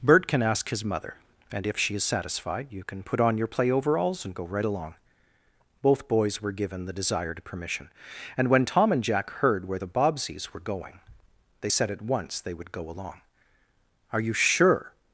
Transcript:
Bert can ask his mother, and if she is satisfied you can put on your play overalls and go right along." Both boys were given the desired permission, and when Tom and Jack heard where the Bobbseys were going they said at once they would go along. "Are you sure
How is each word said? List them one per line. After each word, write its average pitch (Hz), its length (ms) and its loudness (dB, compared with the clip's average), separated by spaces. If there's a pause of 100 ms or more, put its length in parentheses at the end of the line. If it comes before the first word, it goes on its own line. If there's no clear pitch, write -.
Bert 160 220 8
can 131 160 2
ask 110 280 0
his 104 140 -4
mother, 98 300 -4 (380)
and 101 160 -4
if 104 100 -2
she - 160 -2
is 101 100 -2
satisfied 92 680 -4
you 95 120 -10
can 98 200 -10
put - 160 -2
on 113 180 4
your 113 100 0
play 123 220 0
overalls 156 560 0
and 95 80 -8
go 90 100 -6
right 101 220 -2
along." 87 300 -4 (880)
Both 139 240 4
boys 107 340 2
were 104 100 -4
given 95 340 -6
the 92 80 -8
desired 87 500 -4
permission, - 460 -8 (460)
and 127 120 2
when 131 180 6
Tom 202 260 4
and 135 120 2
Jack 101 260 0
heard 98 400 2
where 95 120 -2
the 92 100 -4
Bobbseys 131 680 -2
were 87 60 -12
going 87 400 -8 (640)
they 107 100 -2
said 104 220 0
at 95 100 -8
once 110 400 -4
they 92 120 -6
would 82 200 -10
go 82 160 -8
along. 85 320 -10 (920)
"Are 113 80 0
you 110 140 0
sure - 640 2 (180)